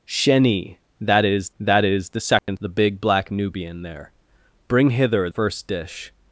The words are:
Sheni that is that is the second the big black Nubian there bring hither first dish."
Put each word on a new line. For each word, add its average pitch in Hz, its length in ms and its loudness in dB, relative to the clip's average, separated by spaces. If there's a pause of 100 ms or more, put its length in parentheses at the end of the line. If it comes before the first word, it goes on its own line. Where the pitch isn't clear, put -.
Sheni 127 680 2 (220)
that 104 260 2
is 98 340 0
that 101 260 2
is 95 260 -2
the 113 100 -6
second 101 400 0
the 101 100 -6
big 101 320 0
black 98 300 0
Nubian 92 500 -6
there 80 300 -14 (560)
bring 131 240 4
hither 113 380 2
first 104 400 -4
dish." 90 440 -10 (200)